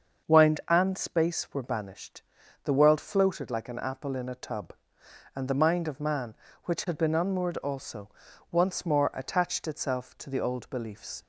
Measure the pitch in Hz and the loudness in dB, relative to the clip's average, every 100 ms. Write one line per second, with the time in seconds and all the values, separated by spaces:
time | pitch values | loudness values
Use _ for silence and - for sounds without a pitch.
0 | _ _ - 156 156 156 - 170 190 185 | _ _ 4 6 8 4 2 2 2 -4
1 | - 170 165 - - 143 120 113 101 92 | -2 0 0 -2 -8 -8 -4 -4 -4 -12
2 | - - _ _ - _ - 139 151 151 | -18 -18 _ _ -20 _ -2 6 6 6
3 | - 196 190 - 127 117 110 120 131 131 | 0 2 2 0 -4 -4 -4 -6 -4 -4
4 | 143 131 123 127 - 110 92 - _ _ | -4 -4 -4 -8 -6 -6 -6 -18 _ _
5 | - - - - 131 135 156 175 160 135 | -20 -20 -12 -6 -2 2 4 2 -2 -4
6 | 151 143 120 - - - - - - 156 | -2 -2 -4 -10 -20 -12 -4 -4 -4 0
7 | 156 160 190 185 180 170 143 139 - 110 | 2 2 0 0 -2 -2 -4 -6 -8 -12
8 | 101 _ - - _ 170 185 - 175 147 | -12 _ -20 -20 _ 0 0 0 0 2
9 | 143 - - 180 175 - - 143 - 127 | 2 -2 -2 0 0 -4 -6 -6 -4 -4
10 | - - - 131 113 127 - 127 113 104 | -6 -16 -6 -2 -2 -4 -6 -6 -6 -10
11 | - - | -14 -14